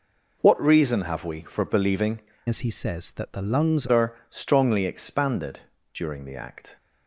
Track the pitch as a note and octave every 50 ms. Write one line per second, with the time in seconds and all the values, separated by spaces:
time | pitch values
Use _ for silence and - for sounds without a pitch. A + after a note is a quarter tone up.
0 | _ _ _ _ _ _ _ _ - G3 - - C#3 D3 D#3 D#3 D3 A#2 B2 G#2
1 | F2 E2+ E2 D#2+ - E2+ D#2+ D#2+ E2+ - - - G2 - - G2+ G2 G2 G2 F#2
2 | A2 G#2+ A2+ A2 _ _ _ _ _ B2 A2+ - - A#2 - - - A2+ F2 E2
3 | - - - - A2 _ - G2 G2 G2+ A#2 C#3 D#3+ D#3+ D#3+ D3+ B2+ B2+ B2 A#2
4 | A#2 A2+ - - _ _ - - - - D3 C#3 C3+ B2+ A2 G2+ F#2+ F2 - -
5 | - - - D3 C#3+ C#3 B2+ F#2 D2+ C#2 C2 - - _ _ _ _ _ _ -
6 | F2 D#2 D2 C#2 C#2 C2+ C2+ B1+ A1 - _ - - - - _ _ _ _ _
7 | _